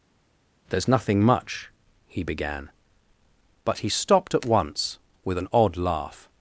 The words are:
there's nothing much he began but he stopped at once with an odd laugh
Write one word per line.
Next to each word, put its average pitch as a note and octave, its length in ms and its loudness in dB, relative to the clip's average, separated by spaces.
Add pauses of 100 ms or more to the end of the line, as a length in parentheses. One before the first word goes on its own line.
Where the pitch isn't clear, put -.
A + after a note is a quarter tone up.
(680)
there's F#2+ 200 -2
nothing A2 340 2
much - 460 2 (400)
he F2+ 160 -8
began D2 460 -6 (920)
but - 160 -4
he A2 100 -6
stopped - 460 2
at - 120 0
once F#2+ 520 0 (240)
with F#2 160 -4
an F#2 140 -4
odd G#2 240 4
laugh E2+ 520 -6 (120)